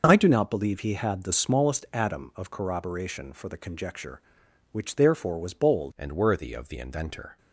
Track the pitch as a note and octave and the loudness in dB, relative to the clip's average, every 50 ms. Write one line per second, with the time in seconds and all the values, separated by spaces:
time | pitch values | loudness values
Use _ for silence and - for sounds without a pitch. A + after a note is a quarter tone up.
0 | - D#3 G3 G#3 - F3+ C3 A2 G2+ - - G2 G#2+ G#2 G2 - - G#2+ G2+ F#2+ | 8 8 8 8 8 6 6 6 4 2 0 0 0 0 -2 -2 -2 -4 -2 -2
1 | A#2 G#2+ G2 F#2+ F#2 F#2+ F2+ - - - B2+ C3+ C#3+ D3 C3+ - - _ - A#2 | -2 -2 -2 -2 -2 -2 -2 0 2 2 2 4 4 2 0 -2 -8 _ -4 -2
2 | A2 G#2 E2+ C#2 C#2 B1 _ - F#2+ - - - G2+ F#2 F2+ F2 F2 F2+ F2 F2 | -2 -2 -2 -6 -10 -12 _ -12 -12 -10 -8 -6 -4 -4 -4 -4 -4 -6 -6 -6
3 | F#2 F2+ - - C#2 C2+ C2+ - - F#2+ F#2 D#2 - F#2+ E2+ D#2 F#2+ F2+ - - | -6 -6 -8 -10 -12 -14 -14 -12 -10 -12 -10 -10 -10 -10 -8 -6 -8 -8 -8 -10
4 | - C#2 B1+ - _ _ _ _ _ _ _ _ _ _ - G#2+ G#2 - - - | -14 -14 -14 -16 _ _ _ _ _ _ _ _ _ _ -8 -8 -6 -6 2 4
5 | C#3+ D#3 D#3+ - - F#2 E2+ E2 E2+ F2+ F2+ _ - D#3 C3 E2+ D2 C2+ - - | 4 4 4 2 -2 -6 -4 -4 -6 -8 -2 _ 4 4 4 2 -2 -8 -8 -10
6 | C#2+ C#2+ D2 E2 G#2+ A2 G2 - - A#1+ A#1 A1+ - - D#2 B1 B1 C2 C2+ D#2 | -10 -6 -2 2 2 2 2 2 -2 -10 -10 -10 -10 -10 -12 -10 -10 -8 -6 -6
7 | D#2+ D#2 - - - - - _ _ _ | -6 -6 -8 -12 -16 -18 -20 _ _ _